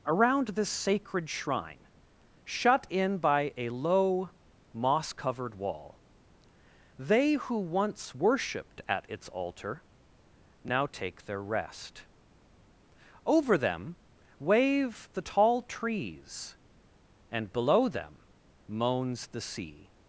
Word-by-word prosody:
Around 235 - +4
this 210 0 -1
sacred 195 -4 -1
shrine, - - -4 0.6
shut 255 +2 +4
in 190 +1 +1
by 145 -3 +3
a 120 -1 -4
low, 185 +8 +2 0.4
moss 130 +7 +1
covered 125 -3 -4
wall, 100 0 -8 1.0
they 230 - +4
who 245 -5 -1
once 195 +2 -2
worshipped - - 0
at - - -1
its - - -11
altar 90 -1 -8 0.8
now 130 +3 +1
take 90 -9 -9
their 100 -1 -6
rest. 105 +2 -6 1.2
Over 260 - +5
them 170 +2 -2 0.4
wave 250 - +3
the 190 - -4
tall 220 +6 +4
trees, 120 - -6 0.7
and 110 -3 -4
below 205 - +4
them - - -9 0.4
moans 125 +3 -2
the 115 - -9
sea. 80 -9 -9
165 Hz, 105 wpm, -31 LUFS, -, 1.2 s, Over